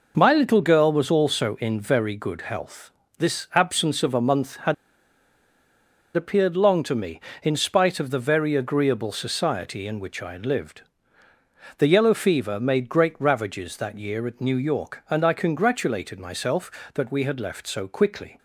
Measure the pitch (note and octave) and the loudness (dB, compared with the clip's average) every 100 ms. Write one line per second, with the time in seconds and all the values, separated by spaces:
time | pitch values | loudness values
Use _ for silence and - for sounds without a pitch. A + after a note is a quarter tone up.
0 | _ - G3+ D#4 C4 A3 D#3 D#3 D#3 D3+ | _ 4 6 6 4 4 6 6 6 4
1 | C3 E3 D3 - A#2 G#2+ A2+ A2 G#2 C3 | 2 2 2 0 -2 -2 -4 -4 2 2
2 | G#2+ G#2 G#2+ E2 - G#2 C#2 - - _ | 2 -4 -6 -8 -8 -8 -8 -18 -20 _
3 | _ _ E3+ - - E3+ F3+ - D#3+ C#3 | _ _ -4 -4 0 0 2 0 0 0
4 | D3+ B2 B2 C#3 B2+ - - D3+ _ _ | 0 2 2 2 0 -4 -4 -4 _ _
5 | _ _ _ _ _ _ _ _ _ _ | _ _ _ _ _ _ _ _ _ _
6 | _ E3+ E3 G3+ F#3+ E3+ G#3 F3+ C#3 B2 | _ -6 0 0 2 4 4 4 0 -2
7 | F2+ E2 - - D#3 D3+ - G3 F#3 F3+ | -4 -10 -16 -6 -2 -2 0 2 2 0
8 | C#3 C3 A#2+ D#3 D3+ C#3+ B2 C#3+ C#3 A2+ | -4 -4 0 0 2 -2 0 0 0 0
9 | A2+ - A#2 - E3+ G#2 F2 G#2 G2 G#2+ | -4 -8 -8 -2 -2 -2 -6 -8 -8 -8
10 | F#2+ - F2+ F2+ A#2 C3 D#2 - _ _ | -10 -10 -12 -8 -4 -4 -6 -20 _ _
11 | _ _ _ _ _ _ - - D3 F#3+ | _ _ _ _ _ _ -20 0 4 6
12 | A3+ G#3 G3+ D#3 G#2 G#2 B2+ C3 B2 D#3+ | 4 2 2 0 -2 -2 0 0 0 0
13 | E3 - C#3+ B2+ G#2 G2 F2 - G#2+ G2+ | 0 2 0 0 -2 -8 -10 -8 -10 -8
14 | G#2 G#2+ A#2+ - B2+ C3 D3 C#3 E2 - | -6 -4 -6 -4 -2 -2 -2 -4 -6 -14
15 | _ D#3 E3 D#3+ F3 D3+ A3+ B3 D3+ G#2 | _ 0 0 0 -2 0 0 0 -4 -4
16 | - F#2+ F2+ F2+ B2 E3+ - - - - | -8 -12 -10 -6 -2 -4 -6 -18 -8 -4
17 | B2 C#3 C3+ C3+ G2 - - A2 G2 - | -2 -2 -2 -4 -6 -8 -8 -8 -8 0
18 | G3+ - - - | 0 0 -16 -18